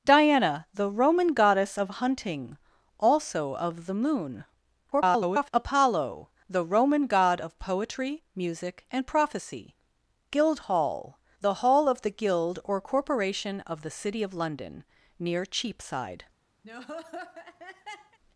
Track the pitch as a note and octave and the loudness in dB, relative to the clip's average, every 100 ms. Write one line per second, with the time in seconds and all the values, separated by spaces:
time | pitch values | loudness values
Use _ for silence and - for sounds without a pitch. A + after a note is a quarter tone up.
0 | - C#4+ D4+ C#4+ F3+ D3 - - G3+ G3+ | 8 8 8 4 2 -2 -10 -4 -4 2
1 | C4+ F4 F4 C4 G#3 G3 G3 - G3 G3 | 4 4 2 4 4 4 0 -2 -6 -2
2 | B3+ C4 G#3+ D3 A#2+ C#3+ _ _ _ _ | -2 -2 -4 -6 -10 -16 _ _ _ _
3 | A3 D4 - E3+ C#3+ C3 E3+ E3+ E3+ G3 | 4 4 0 -4 -4 -2 -4 -6 -6 -2
4 | C#4 C#4 D3 A2 - _ _ _ _ C#4 | 0 0 -4 -10 -16 _ _ _ _ 0
5 | F#4 B3 F3+ G#3 C#4 - - C#4 C4+ F#3 | 2 2 2 0 0 -4 0 4 4 2
6 | B2+ D#2 - _ _ F#3 E3+ G#3 C#4 D4 | -2 -8 -16 _ _ -4 2 2 4 2
7 | C#4 G3 F#3 F3 E3 _ - F#3 A3+ - | 2 4 4 2 -4 _ -4 -4 -4 -6
8 | C4 D4+ _ F#3+ F3 E3 F3+ - _ B3+ | -8 -8 _ -6 -6 -4 -10 -12 _ -6
9 | C4 D4+ D4 G3 - B2 - _ _ _ | 0 0 0 -2 -10 -14 -16 _ _ _
10 | _ _ _ - G#3 - - F3+ C#3+ D2 | _ _ _ 2 2 0 -2 0 0 -2
11 | - _ _ _ G3+ F#3+ B3 C#4 D4 B3 | -12 _ _ _ -2 2 4 4 4 0
12 | G#3+ - G#3 F3 E3+ F#3 - G3 - C4 | -4 -2 0 0 0 -4 -4 -4 -2 -2
13 | C#4+ C4 F#3+ G3 G#3 G3 - D#3+ D#3 - | 0 -2 -2 -4 -8 -8 -8 -10 -10 -8
14 | G3+ A3 G3 F#3 D#3+ C#3+ F#2 D2 - _ | -6 -4 -6 -4 -6 -6 -12 -14 -20 _
15 | _ _ F3 F3 F#3 - A3+ - - C#3 | _ _ -4 -4 -4 -6 -6 -10 -8 -6
16 | G#2+ F2 - _ _ _ G#3+ A#3 B3+ D#4+ | -6 -12 -18 _ _ _ -20 -18 -14 -14
17 | D#4+ E4+ F4 E4+ F4 _ F4+ F#4 G#4 G#4 | -12 -14 -14 -18 -20 _ -20 -18 -18 -18
18 | _ _ _ | _ _ _